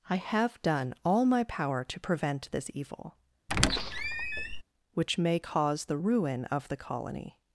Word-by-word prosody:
I 180 - +2
have 225 +5 0
done 140 -7 +1
all 205 +9 +6
my 250 -1 +6
power 140 - -2
to 125 - -8
prevent 150 -6 -1
this 135 - -4
evil, 140 -1 -10 1.8
which 165 +2 +1
may 170 -1 +4
cause 150 -2 0
the 150 -2 -2
ruin 155 - +1
of 140 0 -3
the - - -4
colony. - - -8
160 Hz, 145 wpm, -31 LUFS, 140-190 Hz, 1.8 s, all